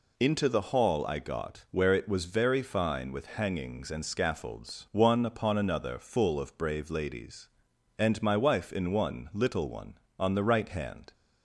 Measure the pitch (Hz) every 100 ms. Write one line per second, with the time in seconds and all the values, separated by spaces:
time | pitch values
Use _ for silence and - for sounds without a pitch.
0 | _ _ 131 156 143 110 95 131 110 78
1 | - 73 69 62 - - - 92 92 95
2 | - 95 87 107 120 131 123 101 85 67
3 | 65 67 - - 104 87 64 62 69 78
4 | 76 - 85 78 58 55 57 - - 104
5 | 113 117 117 - 110 104 98 78 65 62
6 | - 127 98 73 69 - 80 76 78 80
7 | 73 62 57 - - _ _ _ _ -
8 | 110 107 107 104 139 110 - 95 90 104
9 | 82 - 60 101 123 95 69 55 50 -
10 | _ - 95 98 104 113 104 90 64 50
11 | - _ _ _